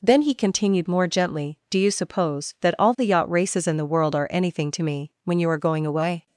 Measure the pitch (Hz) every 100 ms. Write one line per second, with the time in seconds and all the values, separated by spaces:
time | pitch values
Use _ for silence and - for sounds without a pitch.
0 | 196 269 302 254 202 - 208 190 170 180
1 | 180 185 180 151 143 151 _ 190 202 -
2 | 220 - 170 143 147 - 175 - 214 247
3 | 220 180 - 175 190 185 170 156 151 165
4 | 156 147 143 180 180 - 147 - 160 143
5 | 147 _ - 175 170 160 165 156 156 151
6 | 165 170 _